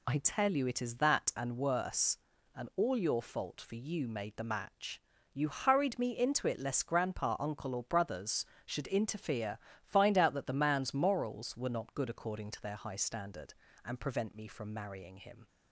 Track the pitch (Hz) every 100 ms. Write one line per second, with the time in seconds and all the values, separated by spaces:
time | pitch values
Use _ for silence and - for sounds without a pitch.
0 | - 139 - - 208 160 127 - 120 120
1 | 151 139 - - 120 120 139 127 - -
2 | - - _ _ _ - 123 - 233 254
3 | 170 120 - 120 92 - - 117 139 170
4 | 123 107 104 - 113 107 95 _ - -
5 | _ _ _ 139 151 - - 269 285 -
6 | 247 - 254 285 160 110 139 - - 170
7 | 185 - 123 110 147 147 131 123 120 170
8 | 165 90 104 - - - - - 135 196
9 | 214 202 - 127 110 110 - - _ 196
10 | 202 190 165 139 - 139 147 143 135 139
11 | 175 190 113 110 - - 127 120 104 -
12 | 87 - 113 107 104 - 104 104 107 98
13 | - 113 101 82 71 - - - - 123
14 | 143 123 110 107 110 - 107 107 104 98
15 | 90 95 98 101 107 _ _